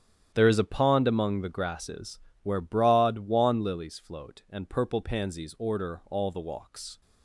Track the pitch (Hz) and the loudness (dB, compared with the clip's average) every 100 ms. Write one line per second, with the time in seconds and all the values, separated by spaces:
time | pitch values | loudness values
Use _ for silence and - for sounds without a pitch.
0 | _ _ _ - 113 110 101 - 135 139 | _ _ _ 4 6 6 0 2 4 4
1 | 123 113 104 101 90 85 90 82 - 78 | 4 2 0 -2 -4 -4 -6 -6 -12 -12
2 | - - - _ 101 98 82 110 117 117 | -14 -18 -20 _ -4 -4 -2 2 6 6
3 | 117 110 101 113 123 117 104 87 80 - | 4 0 -2 2 4 2 -2 -4 -10 -14
4 | - 80 71 - _ 104 92 - 120 117 | -14 -14 -14 -20 _ -12 -6 -4 -2 -2
5 | - 113 98 82 78 - 113 107 92 82 | -2 -4 -4 -6 -12 -8 -4 -4 -6 -10
6 | - 101 98 87 82 71 - - - - | -8 -4 -4 -4 -8 -10 -12 -16 -16 -18
7 | _ _ | _ _